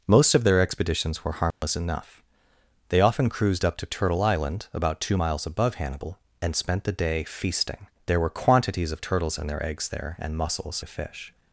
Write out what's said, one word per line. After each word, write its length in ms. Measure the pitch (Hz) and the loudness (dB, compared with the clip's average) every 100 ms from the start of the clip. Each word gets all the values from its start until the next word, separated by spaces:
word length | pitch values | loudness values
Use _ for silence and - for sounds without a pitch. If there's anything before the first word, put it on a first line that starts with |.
| - | 6
Most 260 | 107 151 | 6 8
of 80 | 143 | 4
their 160 | 113 92 | 4 4
expeditions 640 | 92 - 82 80 82 80 | 4 0 -2 0 -2 -4
were 100 | 80 | -6
harmless 420 | - 82 - 78 | -2 -2 -2 -6
enough. 460 | 87 85 78 - - _ _ _ _ _ _ _ | -4 -4 -6 -8 -20 _ _ _ _ _ _ _
They 120 | - | 4
often 280 | 104 - 120 | 4 4 -2
cruised 340 | - 104 92 | 2 0 2
up 140 | 87 - | 0 -2
to 80 | |
Turtle 380 | - - 92 87 | -10 -2 0 2
Island, 440 | 107 87 71 95 - | 2 2 0 -4 -6
about 260 | 85 80 78 | -2 -2 -2
two 180 | - | -2
miles 300 | 95 82 76 | 0 2 -2
above 300 | 82 78 120 | -4 0 -2
Hannibal, 420 | - 73 69 - 87 _ _ | 0 -6 -6 -10 -12 _ _
and 140 | 85 | -4
spent 300 | - - 92 | -2 -2 -2
the 80 | - | -2
day 320 | 95 82 80 | -2 0 0
feasting. 600 | 76 - 95 - - - - _ - | -4 -4 -4 -2 -4 -6 -14 _ 0
There 140 | 87 | 2
were 100 | 82 | 2
quantities 600 | - - 127 - - 80 | 0 4 4 4 -2 -4
of 100 | 78 | -4
turtles 360 | - 92 82 78 | -2 -2 -2 -4
and 120 | 76 | -6
their 140 | 73 | -4
eggs 260 | 78 78 - | -4 -6 -8
there, 280 | 71 73 80 | -6 -8 -8
and 180 | 78 80 | -6 -2
mussels, 460 | 82 - 80 - | -2 -4 -8 -10
of 80 | - | -10
fish. 440 | - 80 - - _ _ | -10 -10 -12 -18 _ _